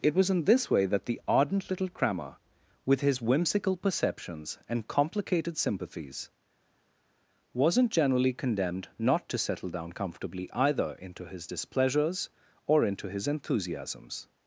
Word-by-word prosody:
It 150 - +3
was 190 0 +5
in 175 -5 +1
this 250 +5 +5
way 95 - +5
that 100 +1 0
the 120 - -3
ardent 185 +8 +3
little 185 0 -1
crammer, 95 - -2 0.5
with 135 +2 +4
his 140 -3 +2
whimsical 175 - +2
perceptions 85 - -2
and 115 -1 -3
complicated 170 +1 0
sympathies, 80 - -4 1.2
wasn't 175 - +4
generally 130 - +3
condemned 95 -8 -2
not - - +2
to - - -2
settle 90 - -2
down 85 -1 -7
comfortably 90 0 -6
either 135 +2 +2
into 90 -1 -11
his 85 -1 -10
displeasures 150 - 0 0.4
or 155 +1 +5
into 100 0 -3
his 100 +4 -4
enthusiasms. 95 - -3
130 Hz, 135 wpm, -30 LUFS, -, 1.2 s, was